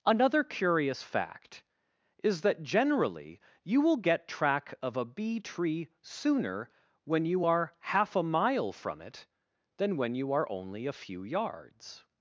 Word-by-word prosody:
Another 260 Hz, +7 st, +6 dB
curious 165 Hz, -, +1 dB
fact -, -, -6 dB, 0.6 s
is 205 Hz, -6 st, +2 dB
that 195 Hz, -4 st, +2 dB
generally 145 Hz, -, +1 dB, 0.2 s
you 245 Hz, -, +4 dB
will 325 Hz, +1 st, +5 dB
get 170 Hz, -5 st, +2 dB
track 145 Hz, -2 st, 0 dB
of 130 Hz, -1 st, -4 dB
a 125 Hz, -, 0 dB
bee 220 Hz, -, -4 dB
tree 170 Hz, -6 st, -3 dB
sooner 220 Hz, -, -1 dB, 0.4 s
when 160 Hz, +1 st, +1 dB
you 175 Hz, +1 st, +1 dB
are 170 Hz, 0 st, +3 dB
half 200 Hz, +4 st, +1 dB
a 185 Hz, -, +3 dB
mile 185 Hz, +11 st, +2 dB
from -, -, -8 dB
it -, -, -16 dB, 0.5 s
than 200 Hz, -2 st, 0 dB
when 120 Hz, -3 st, -1 dB
you 135 Hz, +1 st, -2 dB
are 145 Hz, +3 st, +1 dB
only 95 Hz, +4 st, -8 dB
a 140 Hz, -, -3 dB
few 95 Hz, -6 st, -11 dB
yards. 100 Hz, -, -6 dB
165 Hz, 150 wpm, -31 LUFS, 130-210 Hz, 0.6 s, Another